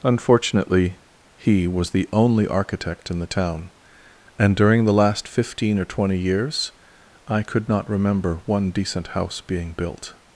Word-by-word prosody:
Unfortunately, 105 -7 +3 0.4
he 100 -6 +2
was 90 -1 -2
the 95 0 0
only 110 -1 +4
architect 95 +1 -4
in 85 - -4
the 85 - -6
town, 85 -2 -4 0.7
and 100 -1 +5
during 110 +2 +5
the 105 - +4
last 105 0 +3
fifteen 115 -3 -1
or 95 - -1
twenty 95 -1 -1
years 95 - -1 0.6
I 105 0 0
could 110 0 -3
not 105 -2 0
remember 100 -4 0
one 100 -3 0
decent 95 -2 -4
house - - -5
being 85 -3 -6
built. 85 0 -8
100 Hz, 150 wpm, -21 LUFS, 90-105 Hz, 0.7 s, and